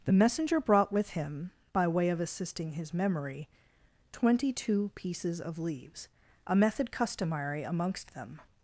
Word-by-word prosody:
The - - +1
messenger 240 - +5
brought 205 -7 +5
with 205 0 0
him, 155 +2 -6 0.2
by 180 -3 +3
way 175 +1 +2
of 175 -1 -1
assisting 170 -1 -5
his 160 +1 -8
memory, 155 -6 -2 0.6
twenty 240 +3 +3
two 205 -4 -1
pieces 175 -1 -5
of 170 0 -8
leaves, 165 -5 -7 0.4
a 185 - +2
method 220 +5 +3
customary 155 - -2
amongst 175 +3 -3
them. - - -13
180 Hz, 145 wpm, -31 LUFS, 165-205 Hz, 0.6 s, messenger